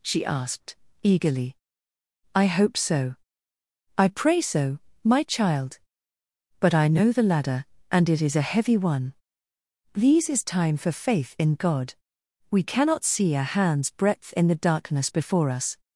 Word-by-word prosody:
she 165 Hz, -, -2 dB
asked, 130 Hz, -3 st, -5 dB, 0.3 s
eagerly. 150 Hz, -10 st, +1 dB, 0.8 s
"I 195 Hz, 0 st, +4 dB
hope 200 Hz, +3 st, +2 dB
so. 135 Hz, -8 st, -1 dB, 0.8 s
I 195 Hz, 0 st, +6 dB
pray 315 Hz, -, +1 dB
so, 145 Hz, -, -2 dB, 0.2 s
my 250 Hz, +6 st, +4 dB
child. 165 Hz, -, -2 dB, 0.8 s
But 180 Hz, -2 st, +3 dB
I 155 Hz, -1 st, +4 dB
know 180 Hz, +9 st, +4 dB
the 240 Hz, -4 st, +2 dB
ladder, 140 Hz, -5 st, -1 dB, 0.3 s
and 175 Hz, -2 st, +4 dB
it 160 Hz, -1 st, +1 dB
is 150 Hz, -1 st, 0 dB
a 145 Hz, -4 st, 0 dB
heavy 230 Hz, +2 st, +2 dB
one. 140 Hz, -9 st, -2 dB, 0.8 s
These 295 Hz, +10 st, +4 dB
is 270 Hz, -7 st, +1 dB
time 170 Hz, -4 st, -1 dB
for 160 Hz, +5 st, -3 dB
faith 160 Hz, -, -3 dB
in 155 Hz, -2 st, +1 dB
God. 140 Hz, -6 st, -3 dB, 0.5 s
We 195 Hz, -3 st, +2 dB
cannot 295 Hz, -, 0 dB
see 185 Hz, -8 st, +2 dB
a 135 Hz, -, -1 dB
hand's 155 Hz, -4 st, 0 dB
breadth 205 Hz, +1 st, -2 dB
in 170 Hz, 0 st, +3 dB
the 170 Hz, -2 st, 0 dB
darkness 155 Hz, -5 st, 0 dB
before 160 Hz, -1 st, -1 dB
us. 125 Hz, 0 st, -3 dB
170 Hz, 150 wpm, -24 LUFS, 145-205 Hz, 0.8 s, I